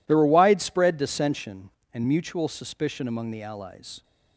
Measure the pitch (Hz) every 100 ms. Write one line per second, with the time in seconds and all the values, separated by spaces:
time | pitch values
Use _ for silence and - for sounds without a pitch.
0 | - 156 147 165 196 196 - - 180 156
1 | 131 - 147 139 - 95 98 _ _ 120
2 | 120 156 165 175 156 - 123 - 151 -
3 | 127 117 113 110 104 107 95 - - -
4 | _ _ _